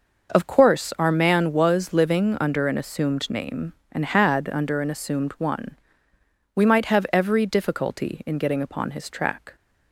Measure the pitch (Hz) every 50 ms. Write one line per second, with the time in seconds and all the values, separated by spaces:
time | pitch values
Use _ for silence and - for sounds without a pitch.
0 | _ _ _ _ _ _ - 180 - - - - 269 233 160 - - - - -
1 | 160 165 160 160 165 170 175 175 170 160 151 151 160 170 175 185 185 - - 165
2 | 160 156 165 180 202 214 214 - 151 147 143 147 143 143 135 151 - - - -
3 | 151 143 139 139 - - - - - - - - 160 165 - _ _ _ - 170
4 | 151 - - 202 208 170 139 139 143 - - 151 147 143 147 147 147 147 151 -
5 | - - 147 139 139 143 - _ 165 151 143 - - - - _ _ _ _ _
6 | _ _ _ _ _ _ _ _ _ _ _ 196 202 220 226 226 220 - 214 208
7 | 190 - - 185 185 202 214 220 220 196 - 202 - - 165 - 131 - - -
8 | - - - - - - 156 147 151 143 143 139 139 - - 143 - - 143 147
9 | - - - - 156 - - - _ - - _ _ _ _ _ _ _